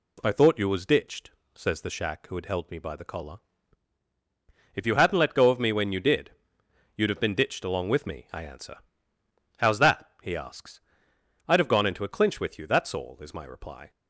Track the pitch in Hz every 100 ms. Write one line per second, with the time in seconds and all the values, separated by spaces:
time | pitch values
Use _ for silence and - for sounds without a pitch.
0 | _ - 110 - 151 - 98 95 90 147
1 | - - - _ _ - - 82 87 -
2 | 85 78 - 90 85 92 82 82 78 76
3 | - 90 76 87 _ _ _ _ _ _
4 | _ _ _ _ _ _ _ - 113 113
5 | 175 196 151 - 127 123 117 104 101 95
6 | 131 135 - _ _ _ _ _ _ -
7 | 107 98 113 95 - - 95 92 90 135
8 | - 67 - 85 78 65 - - _ _
9 | _ _ _ _ _ _ 113 107 147 -
10 | - _ - 82 65 - - - _ _
11 | _ _ _ _ - 175 160 107 101 90
12 | 101 - 208 - 87 - 78 143 - -
13 | 64 65 76 85 65 64 - 65 73 _